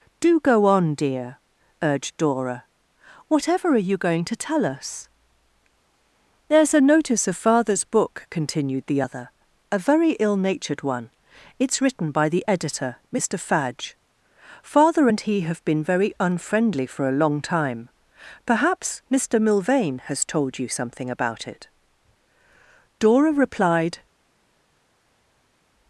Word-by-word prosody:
'Do 335 0 +4
go 240 -8 +4
on, 190 -6 +4
dear,' 130 -3 -5 0.4
urged 145 -4 -2
Dora. 130 -5 -2 0.6
'Whatever 335 +4 +1
are 225 - +2
you 195 0 0
going 170 -3 -1
to 230 - -5
tell 310 +6 -2
us?' - - -7 1.4
'There's 310 0 +5
a 305 - +6
notice 280 -6 +4
of 185 -2 -2
father's 225 -3 +3
book,' 220 - -1
continued 145 -4 -4
the 140 -2 0
other, 130 -2 -6 0.4
'a 205 - +2
very 310 - +3
ill 210 -1 0
natured 190 -7 -3
one; 125 -4 -5 0.5
it's 260 +1 0
written 245 - -1
by 155 +1 +1
the 180 +3 -1
editor, 150 - -3
Mister 255 - -2
Fadge. - - -3 0.7
Father 310 -1 +5
and 220 -3 +3
he 205 -2 -2
have 165 0 -6
been 155 -1 0
very 185 +5 0
unfriendly 180 - 0
for 135 +2 -5
a 135 +1 -1
long 150 -2 +1
time. 130 -8 -3 0.6
Perhaps 295 +10 0
Mister 255 -3 +1
Milvain 205 - +1
has 135 -3 -1
told 140 -6 -3
you 125 -2 -5
something 125 +1 -6
about 120 -2 -5
it? - - -15 1.3
Dora 255 +8 +5
replied 175 - +1
180 Hz, 130 wpm, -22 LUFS, -, 1.4 s, a